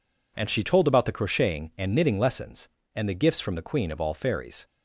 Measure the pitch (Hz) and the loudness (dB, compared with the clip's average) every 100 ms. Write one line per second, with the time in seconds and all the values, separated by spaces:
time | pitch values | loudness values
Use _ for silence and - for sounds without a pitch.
0 | _ _ _ - 107 - 98 185 147 127 | _ _ _ -6 -2 -2 4 4 6 4
1 | - - 101 - 110 76 78 - 95 120 | 2 -4 -2 2 0 0 -8 -6 0 2
2 | 160 98 123 - - - - _ _ - | 2 2 0 0 -6 -10 -12 _ _ -4
3 | 104 92 156 - - 85 - 147 87 76 | -4 2 2 2 -4 -6 -2 -2 -2 -2
4 | 78 76 131 87 60 - - _ | -4 -2 -4 -4 -6 -10 -12 _